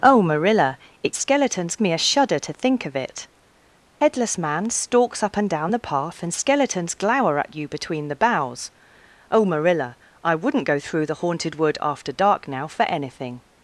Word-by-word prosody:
Oh, 255 -4 +9
Marilla, 155 -2 +3 0.2
it - - -1
skeletons 255 - +1
me 195 -6 +2
a 165 - 0
shudder 275 - +4
to 155 - -7
think 255 - 0
of 145 -3 -9
it. 130 - -6 0.7
Headless 255 -10 +1
man 160 +7 -2
stalks 245 -2 +2
up 205 0 -1
and 205 -1 0
down 160 +6 -1
the 240 0 0
path 150 +3 -4
and 170 0 -5
skeletons 240 -12 +1
glower 220 - +2
at 155 - -4
you 150 -1 -6
between 150 0 -6
the 145 - -5
boughs. 230 +7 0 0.6
Oh, 220 -1 +6
Marilla, 155 -7 +1 0.3
I 165 0 +2
wouldn't 265 - -1
go 145 - +2
through 155 +2 -3
the 155 -1 -6
Haunted 170 -3 -3
Wood 155 -1 +1
after 145 -1 -4
dark 200 +5 +2
now 135 +2 -7
for 230 - 0
anything. 130 - -5
170 Hz, 180 wpm, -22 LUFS, 150-225 Hz, 0.7 s, Oh